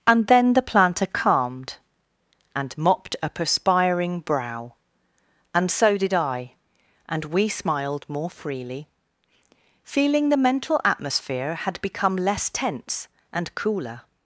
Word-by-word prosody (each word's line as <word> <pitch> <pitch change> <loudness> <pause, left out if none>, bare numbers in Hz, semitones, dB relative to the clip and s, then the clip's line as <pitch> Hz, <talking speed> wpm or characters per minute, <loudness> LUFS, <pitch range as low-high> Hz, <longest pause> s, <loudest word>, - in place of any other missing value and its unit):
And 230 -1 +7
then 245 +1 +7
the 260 0 +4
planter 190 -4 +4
calmed, 130 -6 0 0.8
and 140 -2 -4
mopped 175 +4 +1
a 155 - -2
perspiring 175 +1 +1
brow, 120 -6 -4 0.8
and 175 +1 +2
so 205 +4 +4
did 195 -1 -1
I, 125 -8 -2 0.5
and 155 -1 -4
we 185 +7 +1
smiled 145 -8 -3
more 150 +3 -5
freely, 135 -3 -9 1.0
feeling 290 +1 +2
the 290 - +4
mental 270 +4 +2
atmosphere 135 +1 -1
had 180 +2 -5
become 195 -1 -1
less 195 +2 0
tense - - -4 0.2
and 170 -1 -5
cooler. 130 - -4
175 Hz, 120 wpm, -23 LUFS, 140-200 Hz, 1.0 s, And